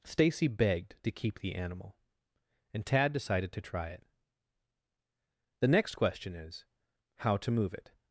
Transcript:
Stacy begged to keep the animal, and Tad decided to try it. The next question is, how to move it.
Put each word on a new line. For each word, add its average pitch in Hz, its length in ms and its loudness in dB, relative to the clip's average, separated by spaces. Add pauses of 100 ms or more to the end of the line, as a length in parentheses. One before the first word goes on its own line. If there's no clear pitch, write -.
Stacy 160 440 2
begged 104 560 0
to 113 80 0
keep - 280 -4
the 92 140 -4
animal, 90 440 -8 (720)
and 110 140 -4
Tad 139 260 4
decided 92 400 -2
to 107 100 -8
try 82 280 -6
it. - 140 -16 (1500)
The 127 80 4
next 180 300 4
question 92 400 -2
is, 82 300 -14 (520)
how 104 200 0
to - 140 -2
move 110 220 0
it. - 180 -16 (200)